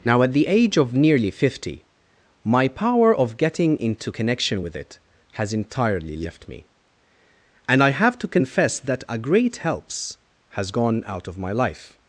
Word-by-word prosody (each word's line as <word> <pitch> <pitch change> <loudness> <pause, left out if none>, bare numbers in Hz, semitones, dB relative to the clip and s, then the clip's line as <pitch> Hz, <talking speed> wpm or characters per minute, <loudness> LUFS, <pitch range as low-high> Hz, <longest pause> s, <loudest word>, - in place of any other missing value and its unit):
Now, 120 +1 +4
at 130 0 +2
the 145 +2 +3
age 210 +1 +3
of 135 -6 +3
nearly 135 -7 +4
fifty, 95 - -3 0.6
my 125 +5 +3
power 225 - +3
of 115 -3 -1
getting 160 +1 +1
into 115 -2 -4
connection 115 -3 -1
with 85 -2 -9
it - - -14 0.3
has 110 0 -5
entirely 100 - -3
left 85 0 -11
me; - - -17 1.0
and 130 +2 +6
I 140 - +6
have 240 - +2
to 210 - -6
confess 130 -9 +1
that 130 -1 -5
a 115 -1 -5
great 220 - +1
helps 160 -2 -6 0.3
has 100 -1 -6
gone 115 +1 -1
out 90 -2 -9
of 95 0 -12
my 95 +1 -6
life. 125 0 -4
125 Hz, 170 wpm, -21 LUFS, 110-155 Hz, 1.0 s, and